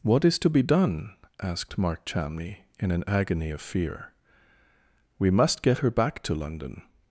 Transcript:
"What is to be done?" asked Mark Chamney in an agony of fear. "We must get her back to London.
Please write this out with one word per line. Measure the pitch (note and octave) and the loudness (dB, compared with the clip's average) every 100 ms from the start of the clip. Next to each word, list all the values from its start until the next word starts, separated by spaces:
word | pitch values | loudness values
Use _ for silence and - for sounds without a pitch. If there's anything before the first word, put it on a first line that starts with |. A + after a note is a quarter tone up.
"What | G#2+ B2 | 4 4
is | E3+ - | 4 4
to | E3 | 2
be | D3+ | 2
done?" | B2 D#3+ F3 D#2 A2 - _ - | 4 2 2 0 -8 -16 _ -8
asked | F#2+ F2 - - | -6 -6 -6 -2
Mark | F2+ E2 | -2 -2
Chamney | - G2 D2+ D#2+ E2+ G2+ _ - | -6 -4 -4 -6 -10 -12 _ -6
in | G2 | -2
an | F2 | -2
agony | F#2 G2+ G2 E2+ D#2+ | 0 -2 0 -2 -2
of | D2+ | -8
fear. | - F#2+ E2 - - _ _ _ _ _ _ _ _ _ _ _ | -4 -2 -2 -6 -16 _ _ _ _ _ _ _ _ _ _ _
"We | F#2+ | 2
must | G2 D3+ - | 4 2 2
get | - B2 | 0 2
her | B2+ | 0
back | A#2 A#2+ - | 0 -2 -4
to | - | -6
London. | D#2 D2+ D#2+ C2+ - - _ _ | -4 -4 -8 -10 -12 -20 _ _